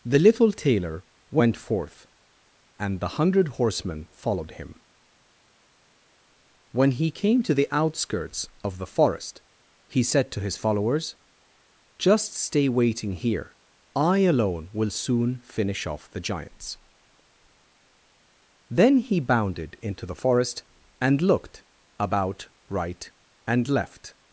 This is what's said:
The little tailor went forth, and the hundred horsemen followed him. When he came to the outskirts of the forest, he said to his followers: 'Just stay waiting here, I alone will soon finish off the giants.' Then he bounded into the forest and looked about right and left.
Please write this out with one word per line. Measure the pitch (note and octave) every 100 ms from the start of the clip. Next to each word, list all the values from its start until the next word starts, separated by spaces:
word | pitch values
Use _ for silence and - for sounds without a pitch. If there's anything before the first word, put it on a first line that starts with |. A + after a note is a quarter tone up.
The | A#2+ C#3+
little | F#3+ A#3 A3+
tailor | - D3 G#2+ F2 E2 _ _ _
went | D3 A#2
forth, | G#2 - G#2 D2 - - _ _ _ _ _ _ _
and | G2+ F#2
the | F#2+ -
hundred | E3 F#3+ E3
horsemen | B2 A#2+ - F#2+ D#2 D#2+
followed | - B2 F#2+ D#2+
him. | - D2 - _ _ _ _ _ _ _ _ _ _ _ _ _ _ _ _ _ _ _
When | A#2 C3+
he | B2 D#3+
came | - G3+ B3
to | -
the | C#3 C#3
outskirts | D3 D#3 - - G2 D#2 - - _
of | G2+ F#2
the | F#2
forest, | - C#3 E2+ - - _ _ _ _ _
he | C3
said | A#2+ C#3 -
to | -
his | G2 -
followers: | A2 G#2 G#2 D3+ - - _ _ _ _ _ _ _ -
'Just | F3+ G#3+ - -
stay | - D3 C#3
waiting | B2 A#2+ A2 G#2
here, | F#2 A#2+ F#2 - _ _ _ _
I | C#3 D#3+ G3
alone | F#3 C3+ G2+ E2+ E2+
will | G#2+ G#2+
soon | - - A#2+ A#2+ B2+
finish | - - G2 F#2+ E2+
off | D2 -
the | F#2+
giants.' | F2 F2+ D2 - - - _ _ _ _ _ _ _ _ _ _ _ _ _ _ _ _ _ _ _
Then | B2 A#3 C4+
he | - F#3
bounded | B2 A#2+ G2+ F2 D#2 -
into | G#2+ F#2 F2
the | E2+
forest | C3 B2 B2 - _ _ _ _
and | B2+ C#3
looked | F#3 C3+ - - _ _ _ -
about | G2+ G2+ F#2+ F#2+ - _ _
right | G2 E2+ F2+ - _ _ _ -
and | A#2+ A#2+
left. | C3+ F2 - - _ _